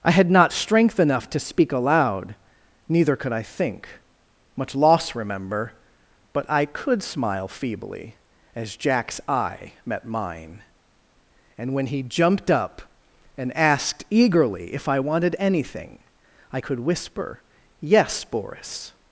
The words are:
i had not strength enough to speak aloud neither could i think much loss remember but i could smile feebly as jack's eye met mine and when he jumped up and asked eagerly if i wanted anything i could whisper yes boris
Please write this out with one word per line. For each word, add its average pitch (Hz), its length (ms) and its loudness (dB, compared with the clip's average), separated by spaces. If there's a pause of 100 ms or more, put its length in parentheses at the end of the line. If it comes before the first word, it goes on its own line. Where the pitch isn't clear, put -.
i 170 80 4
had 175 200 6
not 180 200 6
strength 220 480 2
enough 143 300 2
to 143 100 -2
speak - 320 2
aloud 123 640 2 (540)
neither 156 260 4
could 127 160 -6
i 113 120 -2
think - 440 -6 (680)
much 135 180 -6
loss 156 400 4
remember 104 600 -4 (600)
but 143 160 -4
i 147 160 2
could 208 380 -2
smile 98 440 -4
feebly 101 680 -10 (400)
as 110 200 -10
jack's - 520 -2
eye 95 460 -4 (120)
met 113 200 -6
mine 92 580 -8 (920)
and 123 160 -6
when 135 140 -2
he 135 160 -4
jumped 170 460 2
up 120 320 0 (560)
and 127 180 -6
asked 151 540 0
eagerly 160 640 4
if - 160 -6
i 139 100 2
wanted 165 400 0
anything - 600 -2 (520)
i 131 80 -4
could 127 220 -4
whisper - 600 -6 (380)
yes 165 440 2
boris - 680 -10 (180)